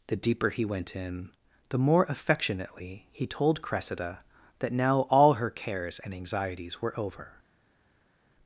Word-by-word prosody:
The - - -1
deeper 115 +3 +1
he 115 - -2
went 95 -4 -4
in, 90 -1 -8 0.4
the - - -2
more 155 +8 +6
affectionately 100 - -3
he 130 - -5
told 155 +2 +1
Cressida 90 +1 -4 0.4
that 125 -2 -3
now 130 +1 +3
all 145 +3 +9
her 115 0 -2
cares 95 -7 -4
and 100 - -10
anxieties 90 -1 -4
were 115 0 -4
over. 95 -5 -8
105 Hz, 140 wpm, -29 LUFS, 90-130 Hz, 0.4 s, all